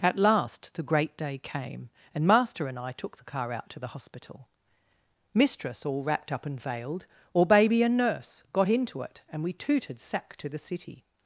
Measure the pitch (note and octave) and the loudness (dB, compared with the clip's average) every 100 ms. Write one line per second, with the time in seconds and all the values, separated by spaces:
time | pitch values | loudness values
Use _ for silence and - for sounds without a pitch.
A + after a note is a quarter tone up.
0 | F3+ F#3+ G3+ A3 A#2+ - - - C#3 D#3 | 2 4 4 4 2 -8 -10 -8 2 2
1 | D#3+ - D3 C#3 - C#3+ C3 B2+ B2 _ | 2 -4 -6 -6 -6 -6 -6 -10 -14 _
2 | _ D3+ E3 A3+ B3 - C#3 B2+ B2+ - | _ 0 6 6 4 -2 -4 -4 -8 -6
3 | - - - C#3 A#2+ A#2+ - - B2 C#3 | -10 -12 -8 -4 -4 -4 -8 -12 -10 -10
4 | - C3 - C#3 B2+ _ _ _ _ _ | -14 -16 -16 -18 -18 _ _ _ _ _
5 | _ _ _ G#3 C#4 - C3 A#2+ D3 C#3 | _ _ _ 2 2 2 -6 -6 -4 -2
6 | C#3 D3+ - D#3+ D3+ C3+ C3+ A#2+ B2 F3+ | 0 -2 -2 -6 -4 -6 -6 -6 -6 -8
7 | - _ _ F3 E3+ G#3 A3 A#3 A#3 B3 | -10 _ _ 2 6 6 8 4 4 2
8 | B3 C#3 - - _ F#3+ F#3+ A#3+ B3+ C#3 | 0 -2 -8 -18 _ 0 2 2 0 -6
9 | B2 - _ D3+ E3+ F3+ - C#4+ - B2+ | -10 -12 _ -6 -6 -4 0 0 -2 -8
10 | - F#3 _ - D3 D3 - F3 - - | -4 -6 _ -12 -8 -8 -8 -8 -8 -16
11 | _ _ | _ _